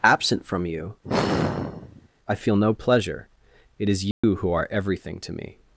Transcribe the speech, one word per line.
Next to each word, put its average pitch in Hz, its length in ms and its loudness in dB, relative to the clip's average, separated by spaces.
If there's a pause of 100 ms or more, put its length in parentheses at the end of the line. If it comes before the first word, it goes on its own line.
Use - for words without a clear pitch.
Absent - 400 4
from 90 220 -2
you, 82 300 -6 (1300)
I 104 60 0
feel 107 200 2
no 104 180 4
pleasure: 107 560 0 (520)
it 104 100 0
is 95 140 0
you 101 320 2
who 90 160 -2
are 80 180 0
everything 95 520 -4
to - 100 -12
me. - 260 -10 (180)